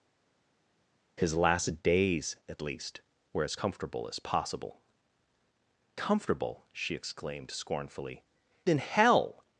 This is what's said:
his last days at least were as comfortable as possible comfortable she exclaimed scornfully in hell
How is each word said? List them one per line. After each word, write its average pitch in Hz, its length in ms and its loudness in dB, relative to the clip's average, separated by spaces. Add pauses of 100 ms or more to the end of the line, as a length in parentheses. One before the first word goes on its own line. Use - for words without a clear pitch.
(1200)
his 80 160 2
last 85 480 2
days 90 540 2 (100)
at 80 140 -12
least - 400 -8 (320)
were 80 100 0
as 73 140 -4
comfortable 71 520 -4
as - 140 -10
possible 71 640 -4 (1120)
comfortable 71 800 0
she - 200 -6
exclaimed 71 580 -8
scornfully 69 760 -6 (420)
in 156 120 4
hell - 640 4 (160)